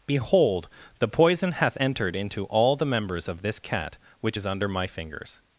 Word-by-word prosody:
Behold, 135 - +3 0.3
the 120 - +2
poison 170 - +4
hath - - +1
entered 130 -10 0
into 100 +1 -5
all 115 +7 +4
the 160 - 0
members 105 - -2
of 90 +1 -7
this 105 0 -3
Cat - - -5 0.2
which 110 -1 -2
is 105 -1 -4
under 95 +1 -2
my 95 -2 -2
fingers. 80 -5 -12
105 Hz, 185 wpm, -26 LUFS, 95-135 Hz, 0.3 s, poison